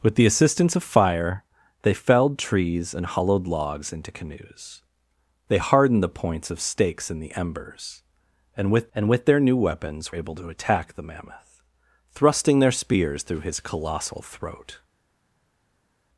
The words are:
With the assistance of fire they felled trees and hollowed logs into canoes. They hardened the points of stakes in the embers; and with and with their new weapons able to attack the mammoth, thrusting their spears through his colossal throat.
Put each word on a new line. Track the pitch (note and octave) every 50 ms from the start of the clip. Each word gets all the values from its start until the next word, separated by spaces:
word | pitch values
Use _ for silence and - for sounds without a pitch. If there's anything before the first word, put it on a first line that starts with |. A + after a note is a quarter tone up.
| -
With | A2 -
the | - A#2+
assistance | G#2 - - D#3 D3+ - - F3 E3+ -
of | F3+ -
fire | - - A#2 G2 F#2 F2 E2+ E2+ F2 F#2 G2 _ _ _ _ _ _ _ _ -
they | G#2 -
felled | - - - B2 B2 C3 C#3+ C#3+ -
trees | - - G#2 F#2+ F2+ E2+ E2+ F2 E2+ E2+ -
and | F2+ F2
hollowed | - - F#2+ F2+ F#2+ G2 G2 F2+
logs | F2 E2 D#2 D2+ D2 D2+ D2 D2 - E2+
into | D#2+ D2+ -
canoes. | - - F2+ D2+ C#2+ - - - - - - - - - _ _ _ _ _ _ _ _ _ _ _ _ _
They | _ G#2 F#2+
hardened | - - - C3+ C#3 C3 A#2+ G#2+
the | F#2 E2
points | - - - E2+ E2 D#2+ - -
of | E2+ -
stakes | - - - - G#2 F2 E2 - - -
in | E2+ D#2
the | D#2+ D2 -
embers; | F#2+ F2+ E2+ D#2+ - - - - - - - - - _ _ _ _ _ _ _ _ _ _ _
and | - G2 G2
with | G#2+ A#2 A2+ _ _
and | G#2+ G#2+ G#2+
with | A#2+ B2 -
their | - C#3+ D3
new | C#3 B2+ B2+
weapons | B2+ G#2 E2+ D#2 - - D2+ D2+ D#2 D#2 - -
able | E2+ D2+ E2 D#2+
to | D#2 F2 E2+
attack | D#2+ - - - G#2+ F2 D#2+ - -
the | - D2+
mammoth, | D#2+ D#2+ - - - - - _ _ _ _ _ _ _ _ _ _ _ _ _ _
thrusting | _ - C#3 D3+ D3 - - D#3+ C#3+ C#3
their | C3+ B2+
spears | B2 - - _ A2 F#2+ E2+ D2 C#2 D2+
through | - - F2 D2+
his | - - - -
colossal | _ - - D#2+ D#2 D#2 D#2 D#2 - - - - -
throat. | - - - - E2 E2+ - - - - - _ _ _ _ _ _ _ _ _ _ _ _ _ _ _ _ _ _ _ _ _ _ _ _ _ _ _